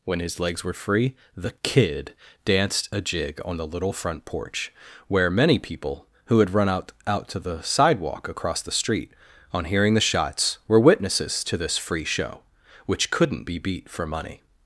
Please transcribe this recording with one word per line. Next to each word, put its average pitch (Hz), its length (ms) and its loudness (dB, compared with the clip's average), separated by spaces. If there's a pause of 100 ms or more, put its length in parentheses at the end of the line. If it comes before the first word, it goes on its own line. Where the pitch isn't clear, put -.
When 87 160 -2
his 85 200 -6
legs 87 240 -4
were 90 100 -4
free, 117 400 0 (240)
the 90 140 -6 (100)
"Kid" 78 540 2 (280)
danced 98 480 2
a 104 100 -2
jig 76 440 -4
on 87 120 -4
the 80 100 -6
little 87 260 -4
front 82 320 -6
porch, - 480 -8 (340)
where 92 220 4
many 117 300 4
people, 73 480 -8 (180)
who 113 140 4
had 95 160 4
run 104 120 4
out 92 240 -2 (140)
out 104 220 -4
to - 120 -8
the 85 220 -8
sidewalk 127 640 0
across 82 360 -4
the - 80 -10
street, - 420 -2 (400)
on 90 120 -2
hearing 101 280 4
the 110 80 4
shots, - 560 0 (100)
were 110 120 8
witnesses 113 640 4
to - 140 -4
this 80 200 -2
free 80 280 -4
show, - 340 -4 (480)
which - 240 -2
couldn't 147 320 0
be 85 160 -6
beat 92 280 -6
for 85 200 -6
money. 78 340 -8 (240)